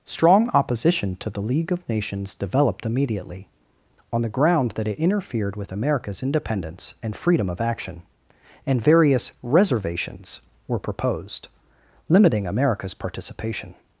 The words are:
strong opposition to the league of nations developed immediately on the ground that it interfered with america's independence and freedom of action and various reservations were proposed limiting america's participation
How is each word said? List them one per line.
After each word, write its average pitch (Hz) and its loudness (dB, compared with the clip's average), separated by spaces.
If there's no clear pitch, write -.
strong 196 4
opposition 113 2
to - -6
the 101 -6
league 139 -2
of 180 -4
nations 101 -4
developed 117 0
immediately 113 -4
on 117 0
the 117 -2
ground 135 2
that 107 -4
it 104 -4
interfered 151 -2
with 104 -8
america's 113 -2
independence 110 -4
and 107 -4
freedom 135 2
of 90 -4
action 113 -4
and 131 2
various 151 6
reservations 117 0
were 120 -2
proposed - -4
limiting 156 4
america's 104 -2
participation - -8